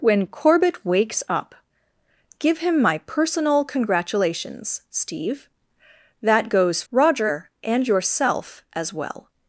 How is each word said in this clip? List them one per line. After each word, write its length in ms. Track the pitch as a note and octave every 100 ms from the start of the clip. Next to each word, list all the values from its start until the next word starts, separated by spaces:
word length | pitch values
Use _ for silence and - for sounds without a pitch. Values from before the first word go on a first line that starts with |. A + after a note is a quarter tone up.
"When 260 | A3+ G#3 F#3+
Corbett 560 | - D#4 E4 F4+ -
wakes 380 | F3+ F#3 G#3+ - -
up, 260 | E3 - - _ _ _ _ _ _ _ _
give 180 | D4 D#4+
him 240 | E4+ D#4+
my 160 | G3+ D#3
personal 640 | - - D#4+ E4 D4+ D4
congratulations, 1160 | C#4+ C4+ A3 F3+ - G#3 F3 E3 - C#2 - - _
Steve. 580 | - - D#3+ E3 C#4+ _ _ _ _ _ _ _ _
That 280 | G#3+ G#3+ G#3+
goes 340 | G3 F3+ E3+ -
Roger, 600 | A#3+ D#4 C4+ G#3+ G3 - _
and 240 | A3 A#3+ B3+
yourself, 720 | G3 - - C4 - - - _
as 180 | E3 E3
well." 380 | D#3 C#3+ - _ _